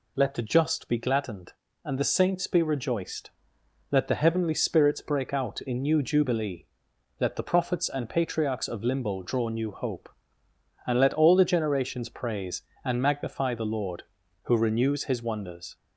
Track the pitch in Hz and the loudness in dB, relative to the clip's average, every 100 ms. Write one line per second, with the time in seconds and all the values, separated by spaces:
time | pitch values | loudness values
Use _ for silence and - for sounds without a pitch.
0 | _ - 139 - 113 165 156 - - 120 | _ 0 0 0 2 2 2 -6 -2 -2
1 | 123 135 131 101 90 _ _ _ 156 135 | 0 -2 -2 -10 -14 _ _ _ -6 -2
2 | 135 - 190 185 - 175 160 147 131 113 | -2 2 2 0 0 0 2 -2 -2 -4
3 | 92 - - _ _ _ _ _ _ 139 | -4 -12 -16 _ _ _ _ _ _ 0
4 | - 117 160 175 170 156 - 160 147 147 | 2 2 2 2 0 -2 2 4 4 2
5 | - 143 131 139 117 - - 123 143 156 | -2 -2 0 -2 -4 -6 -4 -2 2 0
6 | 127 147 135 113 107 90 _ _ _ _ | 2 2 2 0 -2 -6 _ _ _ _
7 | _ _ 127 - - 175 - - - 135 | _ _ -2 0 2 2 2 -4 -2 -4
8 | 120 170 165 - 147 127 - 113 117 135 | -2 -2 0 0 -2 -2 -4 -2 -2 0
9 | 110 95 92 127 117 113 110 - 113 92 | -2 -4 -4 -2 -2 -2 -4 -4 -6 -6
10 | - _ _ _ _ _ _ _ - 123 | -12 _ _ _ _ _ _ _ -2 2
11 | 135 156 156 185 180 175 156 139 127 123 | 2 6 6 6 4 2 2 0 -2 -4
12 | 117 - 120 107 95 - _ _ 131 120 | -8 -6 -4 -4 -4 -8 _ _ -4 0
13 | 139 143 139 - 131 117 107 110 98 87 | 0 -2 -6 -4 -4 -2 -2 -2 -4 -6
14 | - _ _ _ - 120 113 113 135 143 | -14 _ _ _ 0 2 4 2 0 0
15 | - 123 117 107 92 87 - - _ | -2 -2 -2 -4 -6 -10 -14 -18 _